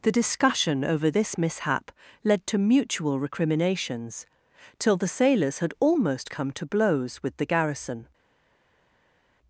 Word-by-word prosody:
The 220 - +4
discussion 225 - +2
over 155 +1 +1
this 210 +2 0
mishap 165 - -2 0.3
led 205 -4 +2
to 215 - 0
mutual 200 - +2
recriminations, 155 - -2 0.5
till 210 -4 +3
the 195 - -2
sailors 205 - +2
had 170 -3 -3
almost 275 - +1
come 140 -2 -5
to - - -8
blows 155 - 0
with 135 - -6
the 150 - -2
garrison. 145 -8 -2
165 Hz, 125 wpm, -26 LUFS, 140-215 Hz, 0.5 s, The